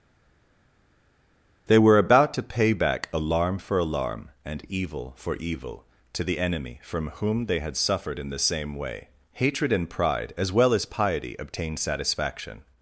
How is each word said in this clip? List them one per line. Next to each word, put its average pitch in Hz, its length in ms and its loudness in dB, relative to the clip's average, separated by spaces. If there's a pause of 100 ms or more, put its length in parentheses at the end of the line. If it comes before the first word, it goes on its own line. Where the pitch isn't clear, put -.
(1700)
They 110 100 8
were 110 200 10
about 123 360 6
to 120 80 -4
pay 110 300 2
back 80 400 0
alarm 82 460 0
for 95 200 -2
alarm, 71 520 -2 (160)
and 76 240 -8
evil 76 480 -6
for - 180 -4
evil, 64 480 -8 (300)
to 90 100 -4
the 82 160 -2
enemy 76 420 -4
from 80 340 -4
whom 107 300 -2
they 90 140 0
had 73 160 -6
suffered 80 420 -4
in 71 120 -8
the 69 80 -6
same 76 360 -2
way; 64 360 -10 (240)
hatred 139 360 -2
and 92 200 0
pride, 67 480 -2
as 95 120 -2
well 120 220 4
as 104 140 0
piety, 80 520 -2
obtained 78 400 -6
satisfaction. 69 840 -4 (200)